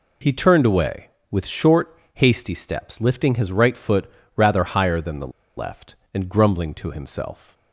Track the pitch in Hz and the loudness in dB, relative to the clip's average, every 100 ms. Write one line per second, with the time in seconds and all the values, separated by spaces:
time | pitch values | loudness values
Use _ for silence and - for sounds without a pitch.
0 | _ _ 147 131 185 170 120 92 73 - | _ _ -4 2 4 4 4 2 0 -6
1 | - _ _ 98 - - 156 165 - _ | -18 _ _ -6 -4 0 4 4 0 _
2 | _ - 127 113 - 87 - 73 - - | _ 2 2 2 -4 -10 -8 -10 -10 -4
3 | 113 123 143 117 95 92 120 123 - 98 | -4 0 -2 -2 -2 2 0 0 -2 -2
4 | - _ _ - 107 98 87 98 95 82 | -2 _ _ 2 2 2 0 0 0 -2
5 | 82 73 67 - _ - 50 - - _ | -4 -10 -12 -14 _ -12 -12 -12 -20 _
6 | _ 101 92 101 107 87 80 76 82 73 | _ -8 -4 2 2 2 -6 -8 -10 -10
7 | 69 - 50 - _ _ _ | -12 -10 -10 -14 _ _ _